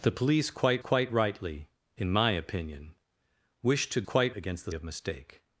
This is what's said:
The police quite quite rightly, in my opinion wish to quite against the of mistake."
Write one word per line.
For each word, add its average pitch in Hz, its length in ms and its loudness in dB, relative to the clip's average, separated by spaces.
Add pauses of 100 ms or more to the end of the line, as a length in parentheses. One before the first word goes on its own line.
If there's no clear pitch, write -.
The 117 100 4
police 147 380 2
quite 127 340 2
quite 127 340 0
rightly, 101 580 -2 (280)
in 92 160 0
my 107 200 4
opinion 80 640 -6 (680)
wish 139 280 2
to 120 120 -2
quite 123 340 2
against 90 300 -6
the 82 80 -6
of 78 100 -8
mistake." - 580 -8 (180)